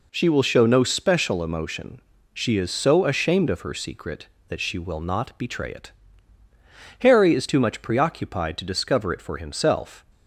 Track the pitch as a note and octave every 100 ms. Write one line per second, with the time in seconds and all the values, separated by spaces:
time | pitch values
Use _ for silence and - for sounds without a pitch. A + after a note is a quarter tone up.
0 | _ - F3 D3 B2+ B2+ A2+ B2+ B2 -
1 | - F3 - F#2 E2 E2 E2 - - -
2 | _ _ _ - - G#2 F2+ - C3+ E3
3 | F#3+ C3 - F#3 E3+ E2+ F2 - - C2
4 | - D2+ - _ _ E2+ - F#2 E2+ D#2+
5 | E2+ F#2+ - _ B2 - C2 - - _
6 | _ - _ _ _ _ _ - - -
7 | B3+ A#3+ F#3 C3+ - D3 A2 - - A#2
8 | E3 - G2+ F#2 D#2+ D#2+ F#2 F#2 - C3+
9 | G2 - - D2+ D#2 - D#3 A#2+ - -
10 | _ _